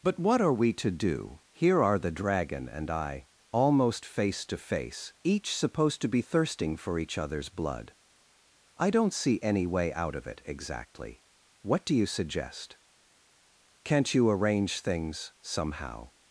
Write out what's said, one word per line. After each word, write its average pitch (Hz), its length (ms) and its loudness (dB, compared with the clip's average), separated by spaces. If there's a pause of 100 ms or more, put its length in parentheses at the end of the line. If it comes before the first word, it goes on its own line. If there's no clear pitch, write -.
But 185 140 0
what 226 240 2
are 170 120 4
we 117 200 4
to - 160 0
do? 73 520 -2 (100)
Here 175 300 4
are 101 180 4
the 85 120 -2
dragon 82 580 -2
and 76 220 -6
I, 73 360 -6 (260)
almost 127 540 2
face - 400 -2
to 98 100 -6
face, - 560 -6 (120)
each 202 300 -2
supposed 151 480 0
to 143 60 0
be 117 140 2
thirsting 117 560 -2
for 85 240 -4
each - 180 -6
other's 73 320 -6
blood. 65 440 -6 (840)
I 185 140 2
don't 226 220 2
see - 260 2
any 101 260 2
way 87 280 0
out 80 200 -2
of 69 120 -8
it, - 180 -12
exactly. 67 800 -10 (400)
What 127 240 -2
do 160 80 0
you 113 100 4
suggest? 76 720 -6 (1040)
Can't 143 320 2
you 123 160 6
arrange 101 480 2
things, 80 640 -4
somehow?" 69 720 -6 (180)